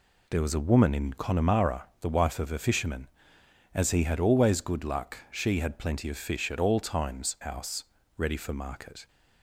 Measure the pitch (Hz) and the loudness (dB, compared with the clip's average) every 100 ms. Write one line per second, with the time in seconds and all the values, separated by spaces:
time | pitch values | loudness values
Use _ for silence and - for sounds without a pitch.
0 | _ _ _ 85 78 78 78 123 95 71 | _ _ _ 0 0 0 6 6 6 4
1 | 69 64 - 90 82 107 87 64 - _ | -2 -4 0 2 4 4 2 0 -12 _
2 | 87 80 85 - 73 76 - - 87 64 | -2 2 2 0 -6 -2 0 0 -2 -6
3 | 65 _ _ _ _ _ _ - 87 90 | -12 _ _ _ _ _ _ -2 2 2
4 | 80 80 92 127 117 87 - 85 73 69 | 2 2 4 6 4 2 -2 -4 -4 -6
5 | - - - - 113 92 80 73 82 76 | -8 -18 -14 -4 0 0 -2 -4 -4 -4
6 | 76 73 - 80 - 73 92 110 - 85 | -6 -8 -6 -6 -4 0 2 2 0 -4
7 | 73 65 65 - 76 65 - - - _ | -4 -6 -8 -8 -10 -10 -10 -12 -14 _
8 | _ - 78 76 - 69 67 67 - - | _ -6 -4 -4 -6 -8 -8 -10 -16 -20
9 | - _ _ _ | -20 _ _ _